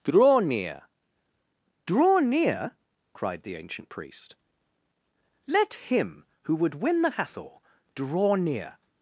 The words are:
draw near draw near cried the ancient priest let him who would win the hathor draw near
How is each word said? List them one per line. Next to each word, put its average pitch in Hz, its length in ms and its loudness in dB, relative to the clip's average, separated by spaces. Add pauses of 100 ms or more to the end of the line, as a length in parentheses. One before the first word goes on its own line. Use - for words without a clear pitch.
draw 254 360 6
near 98 440 -4 (1000)
draw 349 340 4
near 240 520 0 (420)
cried 90 300 -6
the 92 120 -10
ancient 82 340 -14
priest - 460 -16 (1120)
let 392 260 2
him - 520 -2 (180)
who 160 120 0
would 156 200 0
win 320 260 0
the 320 100 2
hathor - 480 -10 (360)
draw 180 400 0
near 147 420 -4 (240)